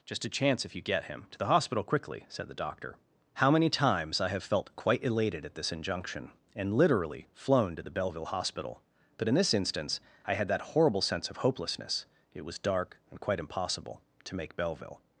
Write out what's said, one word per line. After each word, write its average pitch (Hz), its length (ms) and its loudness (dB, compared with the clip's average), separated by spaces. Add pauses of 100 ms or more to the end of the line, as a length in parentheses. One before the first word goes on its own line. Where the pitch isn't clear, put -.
"Just - 200 -6
a 117 40 -2
chance 135 360 2
if 90 100 -12
you 110 60 -6
get 92 240 0
him 73 260 -10
to - 60 -18
the 98 80 -2
Hospital 123 380 2
quickly" 71 440 -2
said - 200 -10
the 67 80 -14
doctor. 73 420 -8 (380)
How 135 160 6
many 160 180 6
times 92 500 2
I 92 100 0
have 98 140 -2
felt - 320 0
quite - 280 2
elated 110 420 0
at - 80 -12
this - 180 -6
injunction, 82 600 -6 (240)
and 101 180 0
literally 107 600 2
flown 113 420 2
to 78 80 -10
the - 80 -10
Belleville 87 340 -2
Hospital; 80 560 -6 (360)
but - 100 0
in 113 80 4
this 185 180 4
instance 92 460 -2 (260)
I - 80 0
had 101 140 0
that 95 260 -2
horrible 135 280 4
sense - 280 -2
of - 80 -12
hopelessness. - 720 -2 (260)
It 76 120 -10
was 82 120 -8
dark 92 420 -2 (120)
and - 80 -16
quite 98 200 0
impossible - 600 -6 (220)
to - 120 -8
make 85 200 -6
Belleville 82 480 -4 (160)